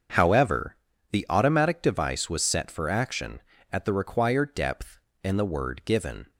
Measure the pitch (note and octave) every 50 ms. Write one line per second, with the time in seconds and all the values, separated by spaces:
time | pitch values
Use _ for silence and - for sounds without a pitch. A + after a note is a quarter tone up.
0 | _ _ - G2 F2 E2+ G2+ B2 C#3+ G2+ C#2+ A#1 - - - _ _ _ _ _
1 | _ _ - G2+ - - D#2+ G2 A#2 C#3+ D#3 D3+ D3+ E3 E3 - - D3+ F#2+ -
2 | D#2 C2+ B1+ - - - E2+ D2+ - - - E2+ C#2 - - - D#2+ D2+ F2+ A2
3 | C3 - - - A#1+ A1+ A1+ - _ _ _ _ _ _ - G2 - - G2 G2
4 | F#2 - - A#2+ A#2 A#2 B2 C#3 D3 C#3+ _ - D2 C2 C2 - - - - _
5 | _ _ _ _ - F#2+ F#2+ G2+ G#2 G2 D#2+ C#2+ C2 B1+ B1+ - _ - A2 A2
6 | F2+ C#2+ A1+ G1+ - _ _